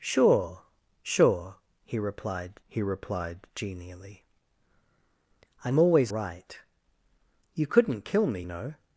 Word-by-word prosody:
"Sure, - - +3 0.4
sure," 95 +2 +3 0.3
he 115 - -4
replied 95 -2 -6
he 110 - -4
replied 90 -2 -6
genially; 95 0 -11 1.4
"I'm 130 +4 0
always 160 - +6
right. 100 -4 -8 0.9
You 155 -2 -1
couldn't 235 +4 +3
kill 210 +1 +2
me, 95 -8 -3
know. 90 - -9
100 Hz, 100 wpm, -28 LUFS, 90-125 Hz, 1.4 s, always